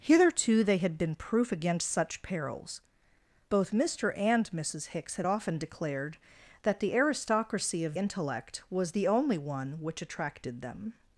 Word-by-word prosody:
Hitherto 300 -8 +7
they 205 -2 +4
had 180 -3 -1
been 165 -2 -1
proof 230 +9 0
against 170 -2 0
such - - -1
perils: - - -6 0.7
both 200 -2 +2
Mister 290 +9 +1
and 220 +1 +2
Missus 155 -2 -4
Hicks 165 -2 -7
had 185 -2 -1
often 195 -3 0
declared 155 -2 -5 0.5
that 205 -1 +1
the 200 -1 0
aristocracy 220 - +2
of 160 +1 -3
intellect 185 -8 -4
was 185 -3 -1
the 205 - 0
only 235 +2 +4
one 145 0 -6
which 160 +1 -6
attracted 130 -7 -7
them. 205 - -10
185 Hz, 150 wpm, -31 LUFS, 160-220 Hz, 0.7 s, Hitherto